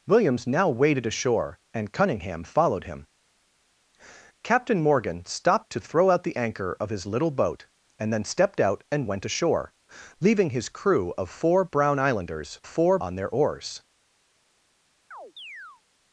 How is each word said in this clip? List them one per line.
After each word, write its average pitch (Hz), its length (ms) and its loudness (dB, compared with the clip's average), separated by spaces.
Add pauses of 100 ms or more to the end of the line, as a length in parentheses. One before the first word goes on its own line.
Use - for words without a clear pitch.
Williams 160 400 4
now 160 200 2
waded 135 380 2
ashore 104 540 0 (160)
and 107 180 -6
Cunningham 98 500 -2
followed 120 420 0
him. 71 200 -12 (1400)
Captain 240 400 0
Morgan 107 440 2
stopped - 460 0
to - 80 -6
throw 175 300 2
out 180 140 2
the 175 120 -6
anchor 104 440 -4
of 101 100 -2
his 101 160 -6
little 123 240 0
boat 110 380 -2 (320)
and 110 120 -2
then 110 120 -2
stepped - 360 0
out 101 320 2
and 147 160 -2
went 98 180 -4
ashore, 110 480 -2 (460)
leaving 196 300 2
his 120 200 -4
crew 98 500 0
of 92 100 -4
four 175 340 2
brown 143 360 2
islanders 87 640 -2
four 180 380 2
on 90 160 -6
their 95 120 -4
oars. 113 540 -4 (2250)